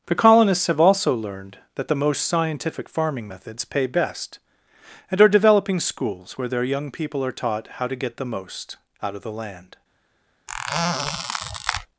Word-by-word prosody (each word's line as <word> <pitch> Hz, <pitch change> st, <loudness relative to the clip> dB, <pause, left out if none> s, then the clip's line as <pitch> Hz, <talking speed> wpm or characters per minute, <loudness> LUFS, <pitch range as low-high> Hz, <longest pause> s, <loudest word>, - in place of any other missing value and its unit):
The 170 Hz, -, 0 dB
colonists 225 Hz, -4 st, +7 dB
have 165 Hz, -3 st, 0 dB
also 190 Hz, -3 st, +5 dB
learned 100 Hz, -3 st, -9 dB, 0.2 s
that 135 Hz, -, -5 dB
the 155 Hz, -, +1 dB
most 145 Hz, 0 st, 0 dB
scientific 160 Hz, -2 st, -2 dB
farming 150 Hz, -9 st, -3 dB
methods 100 Hz, +5 st, -8 dB
pay 140 Hz, -2 st, -1 dB
best, 125 Hz, -, -3 dB, 0.7 s
and 185 Hz, -, -2 dB
are 210 Hz, -, +11 dB
developing 205 Hz, -3 st, +5 dB
schools 95 Hz, -, -4 dB
where 125 Hz, -2 st, -5 dB
their 125 Hz, 0 st, -1 dB
young 140 Hz, +2 st, -3 dB
people 145 Hz, -2 st, -5 dB
are 130 Hz, -, -3 dB
taught 110 Hz, -3 st, -4 dB
how 125 Hz, -, -3 dB
to 130 Hz, +1 st, -5 dB
get 125 Hz, -2 st, -6 dB
the 135 Hz, -, -6 dB
most 95 Hz, -6 st, -8 dB, 0.3 s
out 100 Hz, 0 st, -5 dB
of -, -, -13 dB
the 110 Hz, -, -8 dB
land. 100 Hz, -5 st, -11 dB
135 Hz, 160 wpm, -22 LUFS, 110-165 Hz, 0.7 s, are